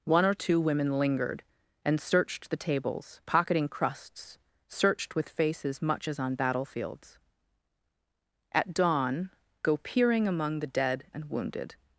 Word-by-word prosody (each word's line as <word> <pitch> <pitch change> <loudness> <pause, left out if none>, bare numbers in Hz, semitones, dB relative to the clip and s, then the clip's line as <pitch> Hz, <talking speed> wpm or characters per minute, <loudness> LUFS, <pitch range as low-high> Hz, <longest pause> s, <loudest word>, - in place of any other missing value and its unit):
One 170 +3 +6
or 195 - +5
two 175 -4 +2
women 145 -3 +1
lingered, 135 -3 0 0.4
and 150 +1 +3
searched 180 +5 +1
the 160 - -2
tables, 145 -4 -3
pocketing 165 -2 +3
crusts - - -5 0.3
searched 195 0 +1
with 155 -1 0
faces 155 -4 -2
much 155 0 -1
as 150 -2 -4
on 130 0 -1
battlefields, 130 0 -3 1.3
at 175 - +1
dawn, 165 -1 +2 0.3
go 155 -1 +3
peering 235 +5 +3
among 155 -5 -1
the 150 - -3
dead 130 +1 -1
and 150 0 -9
wounded. - - -5
155 Hz, 135 wpm, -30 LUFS, 140-170 Hz, 1.3 s, One